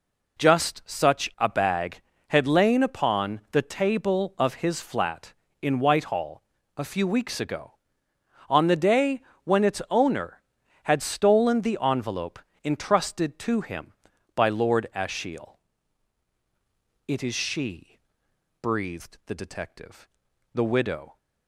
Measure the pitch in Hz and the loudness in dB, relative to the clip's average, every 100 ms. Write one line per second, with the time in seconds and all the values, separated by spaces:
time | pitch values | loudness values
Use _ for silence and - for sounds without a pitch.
0 | _ _ _ - 156 165 - - - - | _ _ _ 2 4 6 2 -10 -16 2
1 | 147 139 - _ 117 104 98 87 87 - | 2 2 -6 _ 0 2 2 0 -4 -10
2 | _ _ _ 151 135 160 214 247 262 - | _ _ _ 0 4 4 4 2 -2 0
3 | 131 104 98 107 _ 151 - - 196 180 | 0 0 -2 -6 _ -2 -2 -2 -2 0
4 | 196 190 190 - 131 - 175 165 - 120 | -2 -2 -4 0 -2 0 -6 -6 -6 -4
5 | 87 82 - _ _ _ 147 131 139 151 | -2 -4 -18 _ _ _ -4 0 2 2
6 | - 92 76 - _ _ _ - 143 190 | 0 -6 -6 -14 _ _ _ -12 -8 -2
7 | 196 233 240 - 107 80 - _ _ _ | 0 -2 -4 -8 -6 -8 -10 _ _ _
8 | _ _ _ _ - 143 165 170 185 240 | _ _ _ _ 2 2 4 2 4 2
9 | 277 269 _ _ - 196 208 - - 208 | 2 -4 _ _ 0 2 2 0 -2 2
10 | 277 139 85 - _ _ _ _ - 151 | 2 0 -6 -14 _ _ _ _ 0 0
11 | - - 202 214 233 233 214 214 131 131 | 0 2 4 6 4 0 -2 -2 0 0
12 | 110 95 85 - _ _ 147 147 - 202 | -2 -6 -8 -12 _ _ -4 -4 2 0
13 | - - 156 _ - 233 - 87 71 _ | 0 -4 -6 _ -4 -4 -4 -10 -12 _
14 | _ _ _ - 110 107 117 117 107 98 | _ _ _ 2 2 2 2 2 0 -8
15 | 95 - 95 80 - _ _ _ _ _ | -6 -6 -10 -12 -16 _ _ _ _ _
16 | _ _ _ _ _ _ _ _ _ _ | _ _ _ _ _ _ _ _ _ _
17 | - 135 127 - - 160 123 82 - _ | -6 -4 -4 -4 -6 -4 -6 -8 -20 _
18 | _ _ _ _ _ _ 117 110 95 85 | _ _ _ _ _ _ -4 -4 -4 -10
19 | - - - 95 95 - 82 - 82 - | -16 -20 -12 -12 -10 -10 -12 -14 -20 -20
20 | _ _ _ _ _ 120 113 127 120 78 | _ _ _ _ _ -4 0 0 -2 -6
21 | 76 _ _ _ | -10 _ _ _